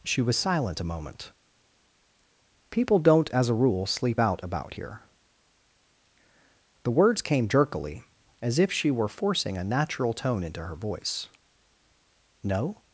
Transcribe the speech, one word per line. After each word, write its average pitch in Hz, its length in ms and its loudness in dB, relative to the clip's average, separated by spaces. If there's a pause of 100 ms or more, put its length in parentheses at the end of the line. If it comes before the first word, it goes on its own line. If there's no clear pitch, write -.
She - 180 -2
was 120 160 2
silent 143 420 0
a 85 40 -6
moment. 82 480 -8 (1400)
"People 220 300 2
don't 160 320 6
as 127 180 2
a 120 40 2
rule 110 320 2
sleep 120 360 -2
out 104 240 2
about 87 320 -8
here." - 280 -12 (1800)
The 127 80 0
words 196 300 4
came 123 280 0
jerkily, 101 540 0 (380)
as 120 180 0
if 185 120 4
she - 200 0
were 117 160 0
forcing 170 500 -4
a 90 60 -4
natural 123 500 -2
tone 113 300 -2
into 82 220 -8
her 87 100 -8
voice. - 540 -8 (1120)
"No?" 107 380 -2 (120)